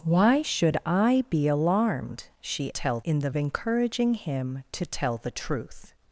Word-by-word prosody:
"Why 200 - +5
should 165 - +1
I 230 +8 +3
be 150 -3 +1
alarmed?" 175 +10 +1 0.2
she - - -4
tell, 115 - -3
in 150 -3 +1
the 140 -1 -2
encouraging 235 - 0
him 135 - -5
to 175 - -4
tell 120 -7 -3
the - - -7
truth. - - -7
170 Hz, 145 wpm, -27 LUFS, 145-230 Hz, 0.2 s, Why